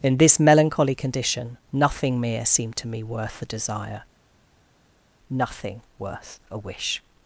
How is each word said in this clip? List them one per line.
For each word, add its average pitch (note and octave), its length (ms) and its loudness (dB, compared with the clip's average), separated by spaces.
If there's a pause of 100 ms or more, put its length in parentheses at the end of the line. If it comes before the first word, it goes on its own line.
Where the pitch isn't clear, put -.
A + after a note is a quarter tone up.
In C3 140 2
this D#3 220 6
melancholy D3+ 560 6
condition B2 640 -4 (140)
nothing C3+ 480 0
mere A#2 240 -2
seemed A2+ 340 -2
to - 100 -10
me A2+ 160 -8
worth A2 360 -8
the - 60 -10
desire, G#2 560 -8 (1300)
nothing B2 520 -4 (180)
worth - 400 -12 (100)
a G#2+ 80 -10
wish. - 440 -8 (240)